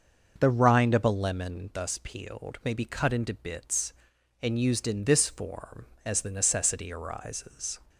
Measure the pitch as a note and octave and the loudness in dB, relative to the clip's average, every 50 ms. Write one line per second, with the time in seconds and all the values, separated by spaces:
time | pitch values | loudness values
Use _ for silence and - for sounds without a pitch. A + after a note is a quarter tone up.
0 | _ _ _ _ _ _ _ - C#3+ C3+ B2 A#2 B2 B2 A#2 A#2+ A#2+ A#2+ A#2 A2 | _ _ _ _ _ _ _ 4 4 4 6 8 8 8 8 8 6 6 4 4
1 | - A2+ G2+ G2 G2 F#2+ F#2+ F#2 F2+ F2+ F2+ F2 F#2 G#2+ _ F#2+ F2+ - - - | 4 2 2 2 -2 -2 -2 -4 -6 -6 -8 -10 -12 -8 _ -6 -6 -6 -8 -8
2 | _ - - G2 - - A2 A2 - - - - _ B2+ A#2 A#2 A2+ - - - | _ -14 -14 -14 -12 -12 -12 -12 -12 -12 -12 -6 _ -4 -2 -2 -4 -6 -4 -2
3 | - C3 B2 A#2+ A2+ A#2 G2+ - - F2 E2 - - - - - - - - _ | 0 0 0 0 -2 -4 -6 -8 -10 -10 -10 -10 -8 -4 -4 -4 -4 -6 -12 _
4 | _ _ _ _ _ _ _ _ - A#2+ A2+ A#2 B2 B2+ A#2+ A2+ - A#2 G#2+ G2+ | _ _ _ _ _ _ _ _ -2 -2 0 2 2 2 0 0 -2 -4 -4 -2
5 | G2+ A#2+ D3+ D3 - - - - A2 F2+ F2 - - - - - - - - _ | 4 4 4 4 4 0 -4 -8 -10 -10 -10 -12 -14 -16 -18 -20 -20 -20 -20 _
6 | _ A2 G#2 - - G2+ F#2+ G2 G2 - - G2+ - - - F2 F2 F2+ E2+ E2 | _ -4 -4 -2 -4 -4 -4 0 0 0 0 2 0 0 -2 -2 -10 -10 -10 -10
7 | E2 E2+ - - - - - - - - - - - - - - _ _ _ | -8 -8 -10 -10 -10 -12 -12 -12 -14 -14 -16 -12 -10 -10 -10 -12 _ _ _